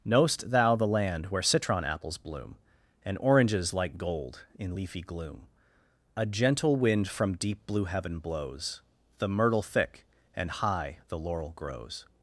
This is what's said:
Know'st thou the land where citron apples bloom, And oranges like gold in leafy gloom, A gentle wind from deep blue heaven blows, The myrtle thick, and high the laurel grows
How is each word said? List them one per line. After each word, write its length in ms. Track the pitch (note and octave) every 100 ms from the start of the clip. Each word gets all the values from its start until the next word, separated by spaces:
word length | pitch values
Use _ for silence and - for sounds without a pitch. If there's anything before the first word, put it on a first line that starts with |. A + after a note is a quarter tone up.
Know'st 440 | - A#2+ D#3+ - -
thou 260 | B2 A#2
the 120 | A2+ G#2+
land 400 | G#2+ G2 E2+ F#2
where 160 | G2
citron 400 | - - - F#2
apples 340 | D2 D2+ D#2+ D#2
bloom, 400 | - D2 G#1+ - _ _ _ _
And 140 | - G2
oranges 520 | C3 C3+ A#2 G2+ F2
like 280 | F#2 F2+ D#2+
gold 440 | F2 D#2+ B1+ - - -
in 180 | F#2+
leafy 280 | F2+ F#2 F2+
gloom, 460 | E2+ E2+ D#2 C#2 - _ _ _ _ _ _
A 100 | -
gentle 520 | A2 G2+ B2 C#3+ D#3 C#3
wind 320 | A#2+ G#2+ G2
from 280 | - G2+ F2+
deep 300 | G#2 G2+ -
blue 160 | G#2
heaven 380 | F#2 F#2+ F2 E2+
blows, 600 | E2 D#2+ C#2 C2+ - - _ _ _ _
The 100 | G2+
myrtle 360 | G2+ A#2 A2
thick, 440 | - A#2 E2+ - _ _ _
and 160 | - F2
high 500 | - G#2+ F#2 C#2+ - _
the 100 | E2
laurel 320 | E2 E2+ D#2
grows 560 | D#2+ D2+ B1 A#1 - - _